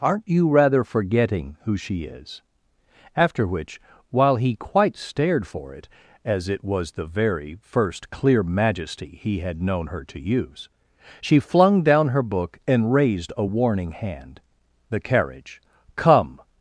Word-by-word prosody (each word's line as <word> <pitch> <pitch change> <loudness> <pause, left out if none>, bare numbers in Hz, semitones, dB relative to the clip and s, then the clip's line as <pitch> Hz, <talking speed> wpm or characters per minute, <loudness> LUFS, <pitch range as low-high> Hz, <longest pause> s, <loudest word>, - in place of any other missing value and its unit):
"Aren't 210 +4 0
you 170 -2 +3
rather 140 -3 +5
forgetting 105 - -1
who 105 -2 -1
she 90 -3 -7
is?" 65 -3 -15 0.7
After 165 -7 +2
which, 85 -5 -7 0.3
while 135 +1 +4
he 125 0 0
quite 200 - +1
stared 150 - -1
for 70 -4 -12
it, - - -19 0.4
as 95 -3 -2
it 100 - -4
was 95 -5 -4
the - - -7
very 85 -3 -3
first 105 -8 -3
clear 135 -4 +2
majesty 90 -2 -3
he 105 -5 -4
had 90 -2 -7
known 90 -3 -3
her - - -8
to - - -14
use, - - -4 0.5
she 150 - +5
flung 185 +5 +5
down 150 0 +5
her 140 +1 +1
book 95 -6 -5
and 120 -4 +2
raised 115 - +2
a 105 - -1
warning 100 -5 -1
hand. 65 -4 -11 0.5
"The - - -2
carriage. 65 -1 -2 0.3
Come!" - - +4
105 Hz, 150 wpm, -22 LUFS, 90-140 Hz, 0.7 s, rather